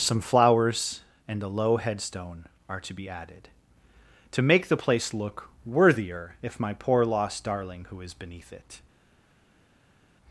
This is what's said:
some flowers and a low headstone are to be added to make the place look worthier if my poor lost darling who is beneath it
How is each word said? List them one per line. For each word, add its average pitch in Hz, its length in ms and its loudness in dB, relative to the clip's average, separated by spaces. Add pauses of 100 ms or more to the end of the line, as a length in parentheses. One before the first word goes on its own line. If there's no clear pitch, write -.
some 113 180 0
flowers 117 800 4 (260)
and 104 160 -6
a 101 40 -6
low 107 300 2
headstone 90 680 -8 (220)
are 95 120 -8
to - 140 -12
be 95 140 -12
added 90 440 -16 (800)
to 131 140 0
make 180 240 4
the 156 80 4
place - 360 0
look 104 380 -8 (160)
worthier 110 760 2
if - 200 -10
my 104 140 -4
poor 123 300 2
lost 107 400 -2
darling 92 460 -8
who 92 120 -14
is 90 120 -14
beneath 87 380 -16
it - 300 -20 (1500)